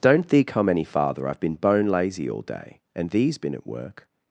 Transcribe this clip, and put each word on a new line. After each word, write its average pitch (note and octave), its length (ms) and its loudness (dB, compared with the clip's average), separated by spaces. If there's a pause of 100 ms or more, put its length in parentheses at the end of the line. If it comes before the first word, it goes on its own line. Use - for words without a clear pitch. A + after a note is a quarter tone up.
Don't D3 280 4
thee C#3+ 140 6
come G#2 240 0
any F2 160 2
farther, C#2 440 -2
I've C#2 120 -6
been E2 140 -2
bone G2+ 320 2
lazy F#2 420 -2
all G#1+ 140 -6
day, - 380 -14 (160)
and E2+ 160 -4
thee's C3 260 0
been C#2+ 160 -6
at - 140 -12
work. A#1+ 400 -12 (220)